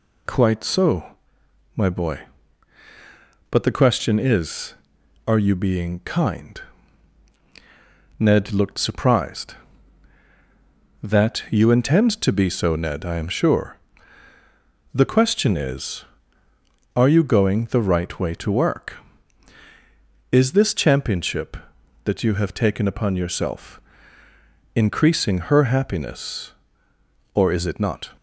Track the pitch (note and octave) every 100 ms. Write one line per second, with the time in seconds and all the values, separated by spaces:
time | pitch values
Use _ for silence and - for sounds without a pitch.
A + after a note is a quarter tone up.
0 | _ _ - - A2+ A2 - - F#3 F2+
1 | - _ _ _ _ _ _ - G2 F2+
2 | E2+ C#2+ - _ _ _ _ _ - -
3 | - - _ _ _ A#2+ B2 - C3 -
4 | - G#2+ C3 G#2 D#2+ - - - _ _
5 | _ _ - A2 G2+ F#2 G2 F#2 E2+ F2
6 | - F3 C3+ D#2+ - - - _ _ _
7 | _ _ _ _ _ - _ _ _ _
8 | _ - A2 G#2 G2+ G2+ G2+ - - -
9 | B2+ A2 C#2+ - - - _ _ _ _
10 | _ _ _ _ _ _ _ _ _ _
11 | G#2 G#2 A2 - - A2 A2+ A#2+ - E3
12 | A#3+ - - G2 F#2+ - F2 D#2+ D#2+ D2
13 | F2 E2+ E2 - E3 G2+ - - _ _
14 | _ - - _ _ _ _ _ _ B2
15 | C3+ - A3+ - A#2 E2+ C2+ C2 - -
16 | - _ _ _ _ _ _ _ _ -
17 | C3 E3 C#3+ A2 F#2+ G#2 A2+ B2 G2+ E2+
18 | F2 - F2+ E2+ - G#2 E3 - - -
19 | - _ _ _ _ - - - _ _
20 | _ _ _ B2+ C3 F3 G#3+ - E3 C#3
21 | C3 F2+ - E2 D#2 - - _ _ _
22 | - F#2+ A2+ G2+ G2+ - A2 - G2+ -
23 | G#2 F#2 F2 - D#2+ G1+ - - _ _
24 | - - - _ _ _ _ - G#2+ -
25 | - E3 - F#2 - D3 C3 C3 B2+ F2
26 | B1 A1+ - - - _ _ _ _ _
27 | _ _ _ - F#2 F2 F2 - G2+ -
28 | - -